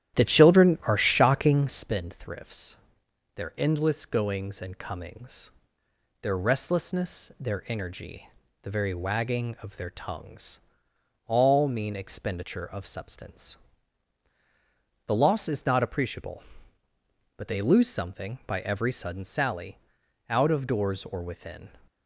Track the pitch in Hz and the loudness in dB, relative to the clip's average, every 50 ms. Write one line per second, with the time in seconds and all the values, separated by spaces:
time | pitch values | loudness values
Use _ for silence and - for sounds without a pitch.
0 | _ _ - - 120 - - - 156 165 175 185 185 185 160 - - - 107 98 | _ _ 2 2 4 6 10 10 10 10 12 10 8 6 6 2 0 0 0 2
1 | - - - - 131 123 135 - - 151 143 143 143 135 - - - - 113 95 | 2 2 4 6 6 6 6 4 4 4 4 4 4 2 2 0 2 0 -2 -4
2 | 87 85 - - - - 92 - - - - - - - - _ _ _ _ _ | -4 -6 -12 -14 -12 -12 -12 -12 -10 -10 -8 -8 -8 -8 -12 _ _ _ _ _
3 | _ _ _ _ _ _ _ - 87 82 _ - 143 151 156 147 151 156 147 - | _ _ _ _ _ _ _ -8 -8 -8 _ -2 0 0 2 2 2 0 0 0
4 | - _ - 113 104 104 98 98 98 101 104 - - 92 92 _ - - 95 87 | -4 _ 0 0 0 0 -2 -4 -6 -6 -8 -8 -10 -10 -10 _ -10 -8 -8 -8
5 | 85 85 - - 123 123 - - - - _ _ _ _ _ _ _ _ _ _ | -8 -12 -14 -16 -14 -12 -12 -12 -12 -14 _ _ _ _ _ _ _ _ _ _
6 | _ _ _ _ - 107 98 92 90 113 135 - - - 175 170 - - - 180 | _ _ _ _ -2 -2 -2 0 2 2 2 2 2 0 0 0 0 -2 -2 -2
7 | 180 - - - - - - _ 135 120 104 95 - - 117 107 95 90 92 - | -4 -4 -6 -8 -8 -10 -12 _ -4 -4 -4 -4 -4 -6 -6 -4 -4 -8 -8 -10
8 | 85 85 85 - - - _ _ _ _ _ _ _ 107 101 107 104 98 90 87 | -12 -12 -14 -16 -18 -20 _ _ _ _ _ _ _ -6 -2 -2 -2 -2 -2 -4
9 | 87 95 104 113 113 120 123 120 120 120 117 - - 101 - - 90 87 _ - | -4 -4 -2 -2 -2 -2 -4 -4 -4 -6 -8 -10 -14 -14 -10 -10 -10 -10 _ -10
10 | - - 85 76 - - - - - - - - _ _ _ _ _ _ _ _ | -10 -8 -8 -10 -12 -16 -14 -12 -10 -12 -12 -12 _ _ _ _ _ _ _ _
11 | _ _ _ _ _ - 113 120 127 135 139 143 147 139 123 113 104 107 104 98 | _ _ _ _ _ -2 2 4 6 6 6 4 2 0 -2 -4 -4 -4 -6 -6
12 | 98 - - - - 107 92 87 87 - - 87 85 - - 98 98 - - - | -4 -6 -6 -4 -4 -4 -4 -4 -6 -8 -8 -8 -8 -8 -10 -8 -6 -6 -6 -6
13 | - - - - - - - - - - - _ _ _ _ _ _ _ _ _ | -8 -10 -12 -12 -12 -18 -14 -12 -12 -12 -12 _ _ _ _ _ _ _ _ _
14 | _ _ _ _ _ _ _ _ _ _ _ _ _ _ _ _ _ _ _ _ | _ _ _ _ _ _ _ _ _ _ _ _ _ _ _ _ _ _ _ _
15 | _ - 107 107 135 165 214 214 - - 151 135 - 143 127 127 120 - - - | _ -2 2 4 4 4 4 2 0 -2 -2 -2 0 0 2 2 0 0 -2 -4
16 | 131 - - - - 90 87 - - - - - - - _ _ _ _ _ _ | -4 -4 -6 -8 -10 -12 -12 -12 -18 -20 -20 -20 -20 -20 _ _ _ _ _ _
17 | _ _ _ _ _ _ _ - 104 - 110 98 98 120 180 240 240 - - - | _ _ _ _ _ _ _ -14 -8 -6 -4 -2 2 4 4 4 4 4 0 -2
18 | 85 90 - - 98 98 120 - - - 101 92 - 101 104 101 113 123 123 - | -4 -6 -8 -10 -8 -8 -10 -12 -8 -6 -6 -4 -2 -4 -2 0 -2 -2 -2 -2
19 | - 87 90 95 95 - - - 139 127 98 87 90 98 - _ _ _ _ _ | -4 -4 -6 -6 -6 -4 -2 -2 -2 -2 -4 -6 -10 -12 -16 _ _ _ _ _
20 | _ _ _ _ _ - 117 120 139 160 160 143 135 123 127 104 101 98 98 92 | _ _ _ _ _ -2 2 2 4 4 2 0 0 -2 0 0 2 0 -2 -4
21 | - - - 90 85 87 85 - - 87 85 82 82 - - - - _ _ _ | -6 -8 -8 -6 -6 -8 -10 -10 -12 -16 -14 -14 -16 -18 -20 -20 -20 _ _ _
22 | _ | _